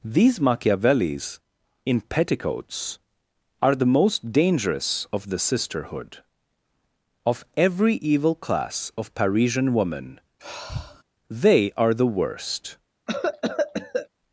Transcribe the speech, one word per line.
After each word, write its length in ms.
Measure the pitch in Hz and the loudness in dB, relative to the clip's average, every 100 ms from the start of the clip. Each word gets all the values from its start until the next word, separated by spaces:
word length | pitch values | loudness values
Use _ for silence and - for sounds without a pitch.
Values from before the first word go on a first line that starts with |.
These 360 | 113 123 240 233 | 0 4 4 4
Machiavellis 1000 | 139 117 110 95 117 139 85 71 - - _ _ _ _ | 0 2 2 2 2 2 0 -4 -10 -16 _ _ _ _
in 160 | - 120 | -2 -2
petticoats 960 | - - 170 - 85 60 - - - - _ _ _ _ _ _ | 0 -2 0 -2 -4 -6 -8 -10 -10 -12 _ _ _ _ _ _
are 140 | 131 | 2
the 160 | 131 127 | 4 4
most 400 | 135 202 - 117 | 4 4 0 0
dangerous 800 | 127 180 160 98 71 - - - | 2 4 2 0 -2 -4 -6 -6
of 200 | 101 98 | -6 -4
the 80 | 92 | -4
sisterhood; 800 | - 123 - 80 - 71 58 - _ _ _ _ _ _ _ _ _ _ | -2 -2 -4 -8 -8 -10 -12 -20 _ _ _ _ _ _ _ _ _ _
of 220 | 117 120 - - | -4 -4 -6 0
every 380 | 185 180 220 220 | 0 2 0 0
evil 380 | 151 147 156 | 0 2 2
class 580 | 160 - 85 60 - - - | -2 -2 -4 -4 -8 -10 -10
of 160 | 107 | -10
Parisian 580 | - 101 104 120 123 131 | -2 0 2 0 0 0
woman, 480 | 117 90 73 65 65 _ _ - - - - - - _ _ _ | 0 0 -4 -12 -18 _ _ -16 -14 -10 -10 -12 -20 _ _ _
they 420 | 113 190 156 101 - | 2 6 6 4 2
are 160 | 113 | 2
the 140 | 113 123 | 4 2
worst. 680 | 98 73 - - - - - _ _ - - 339 - - - 311 - 906 - - _ _ | 2 -2 -4 -10 -10 -12 -20 _ _ -10 -4 -4 -2 -4 -2 -4 -6 -6 -8 -8 _ _